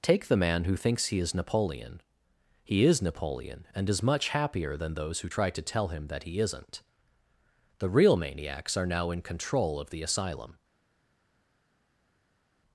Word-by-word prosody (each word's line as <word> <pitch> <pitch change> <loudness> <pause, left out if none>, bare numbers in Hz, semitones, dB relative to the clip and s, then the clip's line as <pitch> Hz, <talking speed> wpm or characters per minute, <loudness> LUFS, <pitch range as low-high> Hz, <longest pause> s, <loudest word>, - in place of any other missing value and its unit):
Take 170 +4 +3
the - - +6
man 85 -2 +2
who 95 +2 +1
thinks 115 +6 +1
he 100 - -1
is 85 0 -1
Napoleon. 95 - -2 0.6
He 100 +6 +4
is 160 - +6
Napoleon 85 -3 -6
and 95 0 -2
is 105 -2 +1
much 140 +5 +2
happier 145 - -1
than 80 +1 -6
those 75 +1 -4
who - - -7
try - - 0
to - - -7
tell 110 -4 -2
him 75 -3 -8
that 75 -2 -8
he 85 +5 -8
isn't. 110 -4 -3 1.0
The - - -1
real - - +8
maniacs 70 +5 -4
are 90 -1 0
now 85 0 -1
in 85 +1 -5
control 80 -3 -2
of - - -11
the 80 -2 -8
asylum. 90 +2 -3
90 Hz, 165 wpm, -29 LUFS, 80-105 Hz, 1.0 s, real